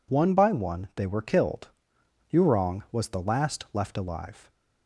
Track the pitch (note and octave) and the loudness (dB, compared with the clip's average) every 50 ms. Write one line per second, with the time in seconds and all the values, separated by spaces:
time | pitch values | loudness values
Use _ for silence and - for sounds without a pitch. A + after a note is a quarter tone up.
0 | _ - C3 C#3 E3 F#3+ F#3 F#3 G3 A3 G#3 B2 F#2+ E2+ E2+ F2 F#2+ - _ - | _ -2 0 2 2 2 4 4 4 4 2 -2 -2 -4 -4 -6 -8 -8 _ -4
1 | G2+ F#2 G2 G#2+ - - - F3+ B2 E2 - - - - _ _ _ _ _ _ | -4 -2 -2 -4 -2 2 2 2 2 2 -4 -8 -14 -20 _ _ _ _ _ _
2 | _ _ _ _ _ _ - E3 F#3+ D#3+ A#2 G2+ F#2 F2+ F2+ G#2 - _ - A#2 | _ _ _ _ _ _ 2 4 4 6 4 4 2 0 -2 -6 -8 _ -4 -4
3 | G#2+ - - F#2 F2+ G2+ A2+ C3+ D3 D3 - - - _ - G#2 F#2+ - _ G#2+ | -4 -2 -6 -4 -2 0 0 0 0 -2 -4 -10 -12 _ -4 -4 -4 -4 _ -8
4 | F#2+ F2+ E2+ E2 E2+ - - - - _ _ _ _ _ _ _ _ | -6 -6 -8 -8 -10 -12 -16 -20 -20 _ _ _ _ _ _ _ _